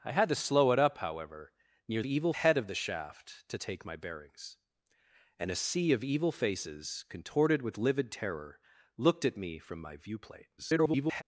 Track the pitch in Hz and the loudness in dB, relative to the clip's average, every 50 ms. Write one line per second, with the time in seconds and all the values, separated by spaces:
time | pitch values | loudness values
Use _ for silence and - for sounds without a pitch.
0 | - - 135 180 220 175 147 - - - 139 143 139 127 123 127 143 147 - - | -6 0 2 2 2 2 2 -2 0 2 4 6 6 6 6 6 4 2 2 -2
1 | - 85 80 80 80 76 78 76 76 - _ _ _ _ _ _ _ - 110 113 | -6 -6 -4 -6 -8 -10 -12 -16 -16 -16 _ _ _ _ _ _ _ -4 -2 -2
2 | 110 135 139 143 156 170 151 - - 160 156 139 110 98 92 - - - 92 80 | 0 0 -2 0 0 0 0 4 4 6 6 4 0 -2 -6 -6 -4 -4 -4 -4
3 | 76 73 - - - - - - _ _ - 101 - - 95 87 - 82 82 76 | -6 -8 -12 -18 -20 -20 -20 -20 _ _ -10 -8 -6 -6 -8 -8 -8 -10 -10 -8
4 | 82 87 85 76 76 73 _ - - - - _ _ _ _ _ _ _ _ _ | -8 -10 -10 -10 -12 -18 _ -18 -18 -18 -18 _ _ _ _ _ _ _ _ _
5 | _ _ _ _ _ _ _ _ 87 92 90 - - - - 180 175 165 139 110 | _ _ _ _ _ _ _ _ -4 -4 -2 -4 -4 -2 0 0 4 4 4 2
6 | 123 139 139 147 165 170 147 - 123 104 95 - - 82 76 76 78 - - - | 2 -2 0 0 0 0 0 0 0 0 0 -2 -6 -10 -10 -10 -10 -10 -10 -12
7 | - _ - 87 82 - - 147 151 156 156 143 127 113 - 107 110 131 135 139 | -12 _ -14 -12 -12 -2 2 2 4 4 4 2 0 -4 -4 0 0 2 2 0
8 | 135 113 - - 113 101 87 76 76 73 - _ _ _ _ _ _ _ _ - | -2 -4 -6 -6 -4 -4 -4 -6 -8 -12 -16 _ _ _ _ _ _ _ _ 4
9 | 120 165 170 175 - 127 - 104 98 87 80 76 - - 87 82 80 76 76 73 | 4 4 4 6 0 0 0 0 -6 -6 -6 -10 -10 -12 -10 -10 -10 -12 -14 -14
10 | - 101 107 110 - - - - - _ _ - - - 156 160 156 151 156 135 | -10 -10 -10 -10 -10 -16 -18 -20 -20 _ _ -16 -2 0 4 4 4 4 4 2
11 | 139 160 - - - | 0 0 -4 -2 -8